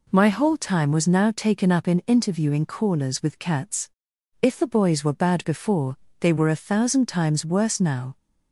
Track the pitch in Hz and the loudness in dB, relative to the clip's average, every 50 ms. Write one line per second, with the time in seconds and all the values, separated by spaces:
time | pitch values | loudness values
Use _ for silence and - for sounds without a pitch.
0 | _ _ - 190 202 214 196 214 285 311 320 - - - 196 170 147 143 147 160 | _ _ 2 4 4 4 2 2 0 0 0 -2 -2 -2 0 0 2 2 0 0
1 | 156 180 180 185 202 226 214 - - 220 202 - 202 180 180 170 - 185 175 180 | 2 2 2 2 2 0 -2 0 0 -2 0 2 2 2 2 2 2 0 0 0
2 | _ - 240 240 226 214 170 165 156 143 143 147 156 - - - 226 208 180 147 | _ 2 0 2 2 0 -2 -2 -2 0 0 0 -2 -4 -4 -4 -2 -2 0 -2
3 | 139 131 127 - - 151 - _ - 175 160 131 - _ - - - - _ _ | -2 -4 -4 -4 -4 -4 -6 _ -4 -4 -4 -4 -4 _ -10 -10 -10 -12 _ _
4 | _ _ _ _ _ _ _ _ - 254 - - 339 240 - 220 202 175 160 147 | _ _ _ _ _ _ _ _ 0 0 0 0 -6 0 0 2 2 2 2 0
5 | 147 151 139 _ 185 175 180 165 - 170 151 - - 220 208 165 135 131 135 - | 0 -2 -2 _ 0 0 0 0 -2 -4 -6 -4 -2 -2 -2 0 -2 -4 -6 -10
6 | - - _ _ - 175 160 151 156 156 156 - - - 202 208 240 247 - 269 | -18 -20 _ _ 0 0 2 2 2 0 0 -2 -4 -4 -2 0 0 0 0 0
7 | 247 - - 180 165 156 151 147 - 156 170 196 220 220 - - 185 160 135 127 | 0 0 0 -2 0 0 0 -2 -2 -2 0 0 0 0 0 -2 -2 -2 -2 -4
8 | 127 131 135 _ _ _ _ _ _ _ | -6 -10 -12 _ _ _ _ _ _ _